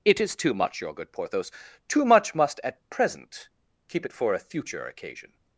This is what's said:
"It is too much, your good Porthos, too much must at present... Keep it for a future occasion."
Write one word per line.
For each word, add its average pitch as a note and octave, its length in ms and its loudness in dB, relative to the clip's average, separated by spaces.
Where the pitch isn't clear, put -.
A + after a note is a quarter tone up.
"It G3+ 140 6
is - 160 -2
too D3 180 0
much, - 280 -2
your D#2+ 120 -8
good E2 180 -12
Porthos, F#2 400 -6
too D4 180 2
much A3+ 280 6
must D3+ 300 2
at - 260 -8
present... - 600 -4
Keep - 180 -6
it - 100 -10
for G#2+ 220 0
a E2+ 40 -2
future D#2 480 -8
occasion." - 460 -16